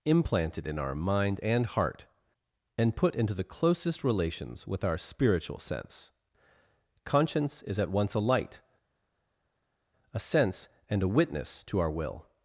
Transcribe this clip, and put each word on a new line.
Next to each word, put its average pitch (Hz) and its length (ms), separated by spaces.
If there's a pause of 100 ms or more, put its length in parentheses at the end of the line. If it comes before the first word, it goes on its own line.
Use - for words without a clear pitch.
Implanted 101 600
in 76 140
our 69 160
mind 98 480
and 117 240
heart, - 400 (680)
and 117 200
put 180 180
into 107 220
the 92 80
closest 170 600
relations 82 640
with 98 180
our 87 140
spiritual - 640
sense, - 520 (920)
conscience 147 560
is 98 160
at 92 140
once 101 240
a 110 40
light, 113 420 (1500)
a 110 80
sense, - 480 (220)
and 101 120
a 92 60
witness 101 560
to 98 160
our 82 100
will. 78 380 (180)